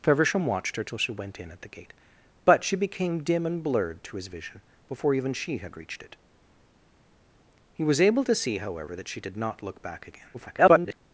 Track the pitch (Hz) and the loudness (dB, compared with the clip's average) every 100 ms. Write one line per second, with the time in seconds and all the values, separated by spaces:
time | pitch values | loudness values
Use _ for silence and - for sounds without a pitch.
0 | - 143 156 196 156 92 - - 107 113 | 4 4 4 2 0 -2 -4 -6 -8 -4
1 | - 104 98 - 87 85 - - - - | -4 -4 -10 -12 -14 -14 -16 -18 -20 -20
2 | _ _ _ _ - 165 - 185 196 - | _ _ _ _ 6 6 4 -2 -2 -2
3 | 185 170 147 170 165 170 156 120 87 82 | -2 -2 0 0 0 -4 0 0 -2 -6
4 | - 101 90 87 - - _ _ _ 131 | -10 -10 -10 -12 -12 -16 _ _ _ -2
5 | 147 135 131 127 - 135 90 82 80 - | 0 0 -2 -6 -6 -8 -8 -14 -14 -14
6 | - - _ _ _ _ _ _ _ _ | -16 -20 _ _ _ _ _ _ _ _
7 | _ _ _ _ _ _ _ - 151 147 | _ _ _ _ _ _ _ -2 2 4
8 | 196 233 262 226 - 98 104 82 76 87 | 4 4 0 0 0 -4 -6 -8 -8 -10
9 | 95 - 95 92 113 - 98 - 92 82 | -10 -10 -10 -6 -6 -6 -10 -10 -12 -14
10 | - - - 127 - - 180 165 175 - | -16 -20 -18 -16 -12 6 8 8 6 -10
11 | _ | _